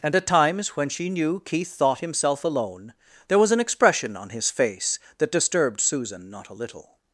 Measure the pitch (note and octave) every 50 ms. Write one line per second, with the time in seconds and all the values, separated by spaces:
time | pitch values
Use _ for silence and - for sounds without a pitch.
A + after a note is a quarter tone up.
0 | - D3+ D3+ F#3 F#3 - F#3 E3 D3+ D#3 F3+ G3+ G#3 - - - C#3+ C#3 - -
1 | F3 F3+ F#3 F3 D#3 D#3 F3 G3 _ - - D#3+ F3 - - - D3 C3+ C3 -
2 | F3 E3+ D3+ - - C#3+ C#3+ C#3 - E3+ D3 C3 A2+ G2 F2+ F#2 G2 A#2 - _
3 | _ _ _ _ _ - F#3 G3+ G#3+ G3+ A3+ A#3 A#3+ - - _ B3 G#3 D#3+ -
4 | - A2 G#2 F#2 G2+ G2 A2+ A2+ - - - - C3 A2 G2 F#2 - - - -
5 | _ - _ _ D#3 D3 - E3+ - - - F3+ D3+ B2+ G#2+ - - - D#3 C#3
6 | A#2+ G#2+ G2+ F2+ F2+ F#2+ G#2 G2 F2+ - G2 G2+ A#2 A2 - E2 - _ _ _
7 | _ _